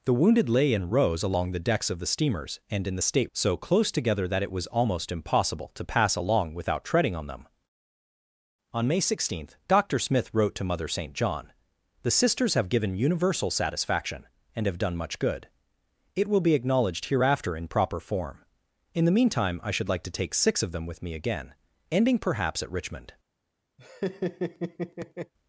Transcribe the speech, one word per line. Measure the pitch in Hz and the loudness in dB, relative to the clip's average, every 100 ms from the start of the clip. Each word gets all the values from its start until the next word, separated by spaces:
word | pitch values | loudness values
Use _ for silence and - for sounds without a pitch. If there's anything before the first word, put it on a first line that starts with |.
The | - | 2
wounded | 123 180 240 139 | 4 6 6 4
lay | 120 147 | 4 4
in | 104 87 | 2 2
rows | 120 113 85 | 2 4 2
along | 98 92 90 | 0 0 0
the | 90 | -2
decks | 87 110 - | 0 0 -2
of | 87 | -4
the | 90 | -4
steamers, | - 151 90 67 - _ | 0 0 0 -6 -12 _
and | 101 98 | -4 -2
in | |
the | 92 | -2
state | - 135 117 | 0 0 0
so | - 104 87 | 0 0 0
close | - 190 214 | 2 2 2
together | - 117 101 92 | 0 0 0 0
that | 95 | 0
it | 98 | -2
was | 92 87 | -4 -2
almost | 117 120 87 - | 0 0 0 -4
impossible | 87 - 123 98 80 69 | -6 0 0 0 -4 -10
to | - - | -10 -2
pass | 123 107 - | 2 2 0
along | 90 110 82 | 0 0 0
without | 85 85 78 | -4 -4 -4
treading | - 165 143 85 | 0 0 2 -2
on | 73 | -6
them. | 64 - _ _ _ _ _ _ _ _ _ _ _ _ | -12 -16 _ _ _ _ _ _ _ _ _ _ _ _
On | 120 120 | -2 2
May | 180 | 2
sixteenth | - 220 - 87 71 - - | 0 -2 -2 -4 -8 -16 2
Doctor | 196 - 135 | 2 4 -2
Smith | - 135 - | 2 2 2
wrote | 110 104 - | 2 2 0
to | 92 | -4
Mother | 85 80 | -2 -2
Saint | - 73 | -4 -6
John: | 69 110 76 64 _ _ _ _ _ | -2 -2 -2 -8 _ _ _ _ _
"The | 120 | -2
Sisters | - 240 - 240 139 | 2 2 2 0 0
have | 92 | 0
given | 120 101 92 | 0 0 0
universal | 135 175 180 - 95 | 0 2 0 0 -2
satisfaction, | - 80 85 - 87 - 69 - _ _ | -2 -2 -2 -2 -2 -2 -10 -14 _ _
and | - 104 | -2 -2
have | 87 | 0
done | 98 85 | -2 -2
much | 82 - | -6 -2
good. | 127 73 - _ _ _ _ _ _ | -2 -2 -10 _ _ _ _ _ _
It | - 202 | -4 2
will | 202 | 2
be | 170 | 4
acknowledged | 147 123 131 104 85 - | 2 4 2 2 -2 0
hereafter | 131 131 139 - 80 | 2 4 2 -2 -6
in | 82 | -2
proper | 113 92 85 | 0 0 -2
form. | - 98 80 - _ _ _ _ _ | -4 -4 -4 -10 _ _ _ _ _
In | 170 165 | 0 4
the | 202 | 4
meantime | 254 - 98 87 | 2 2 0 -2
I | 107 | -4
should | - 95 | -4 -2
like | 92 | -2
to | - | -2
take | - 92 | -4 -4
six | - 220 - | 0 0 0
of | 92 | -4
them | 82 82 | -4 -6
with | 82 | -8
me | 87 | -8
again, | 80 120 90 65 - _ _ _ | -6 -4 -4 -6 -20 _ _ _
ending | 175 233 247 | 0 2 2
perhaps | 190 113 85 - | 0 -2 -2 -4
at | - | -6
Richmond." | 87 - 71 60 - _ _ _ _ _ _ - - 190 - 180 - 175 - 175 - 175 - 165 - 156 _ | -6 -6 -12 -14 -20 _ _ _ _ _ _ -20 -8 -8 -4 -6 -4 -8 -6 -10 -6 -10 -8 -12 -12 -14 _